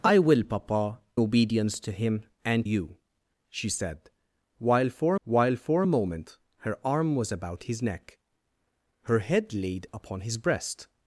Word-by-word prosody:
"I 205 - +8
will, 155 - +7
papa, 105 +1 -2 0.2
obedience 115 -1 +3
to 110 - -7
Him 110 +1 -2 0.2
and 115 -1 +2
you," 105 -7 -3 0.5
she - - -4
said, - - -4 0.5
while 120 +2 +4
for 160 +9 +1
while 120 +2 +4
for 155 +9 +1
a 185 -3 +3
moment 85 - -2 0.2
her - - -4
arm 150 +2 +1
was 110 -4 -1
about 90 -4 -8
his 120 0 -5
neck, 105 -7 -5 0.8
her 115 -1 +3
head 200 - 0
laid 95 -2 -5
upon 95 -3 -10
his 115 0 -4
breast. - - -2
115 Hz, 150 wpm, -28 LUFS, 105-125 Hz, 0.8 s, I